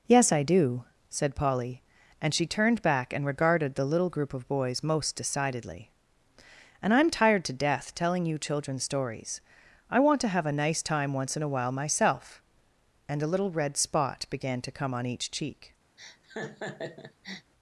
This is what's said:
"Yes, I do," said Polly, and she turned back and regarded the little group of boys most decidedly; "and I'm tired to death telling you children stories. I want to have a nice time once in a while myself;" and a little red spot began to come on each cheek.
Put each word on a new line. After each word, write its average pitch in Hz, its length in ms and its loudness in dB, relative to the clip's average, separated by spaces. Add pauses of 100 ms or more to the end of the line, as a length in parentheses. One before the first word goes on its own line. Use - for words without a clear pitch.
"Yes, 240 240 8
I 151 120 2
do," 139 400 4 (260)
said - 260 -2
Polly, 127 460 -2 (400)
and 147 120 0
she 170 120 0
turned 214 360 0
back 135 320 0
and 143 120 -2
regarded 151 520 2
the 139 80 0
little 165 260 2
group 147 240 -4
of 127 140 -8
boys 127 360 -2
most 156 320 -2
decidedly; 123 720 -6 (920)
"and 196 120 2
I'm 311 160 6
tired 214 360 4
to - 60 -6
death 131 420 -2
telling 175 320 0
you 156 120 -2
children 143 420 -4
stories. - 600 -6 (480)
I 233 100 2
want 294 220 4
to 247 60 0
have 175 180 0
a 147 60 0
nice 147 300 0
time 143 320 -2
once 135 220 -4
in 151 60 -4
a 151 60 -2
while 127 240 -2
myself;" 143 680 0 (680)
and 147 140 -2
a 151 60 0
little 190 220 0
red 147 260 -2
spot - 540 -2
began 131 320 -4
to 131 100 -10
come 135 220 -4
on 123 120 -4
each - 260 -6
cheek. - 420 -10 (1900)